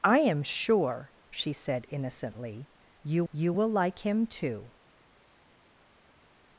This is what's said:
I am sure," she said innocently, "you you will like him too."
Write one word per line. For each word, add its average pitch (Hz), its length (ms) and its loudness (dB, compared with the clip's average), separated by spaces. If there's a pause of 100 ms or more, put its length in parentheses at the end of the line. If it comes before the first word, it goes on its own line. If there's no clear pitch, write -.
I 220 160 6
am 170 240 4
sure," 139 680 0 (180)
she - 240 -4
said 127 360 -4
innocently, 123 760 -8 (360)
"you 160 280 0
you 165 200 0
will 208 180 2
like 190 300 0
him 214 280 0
too." 120 440 -4 (1900)